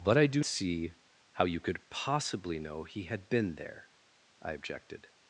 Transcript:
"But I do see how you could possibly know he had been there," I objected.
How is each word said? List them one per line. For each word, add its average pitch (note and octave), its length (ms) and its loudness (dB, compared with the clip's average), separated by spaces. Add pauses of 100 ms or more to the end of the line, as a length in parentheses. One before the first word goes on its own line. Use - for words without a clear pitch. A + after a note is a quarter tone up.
"But G#2+ 140 6
I D3+ 100 8
do C#3+ 180 2
see E2+ 480 -2 (400)
how F#2 120 4
you E2+ 160 0
could - 280 -4
possibly F#2+ 720 -4
know D#2 240 -6
he F#2 220 -8
had F#2+ 240 -6
been G#2 260 2
there," - 340 -12 (540)
I D#2+ 100 -4
objected. - 540 -10 (220)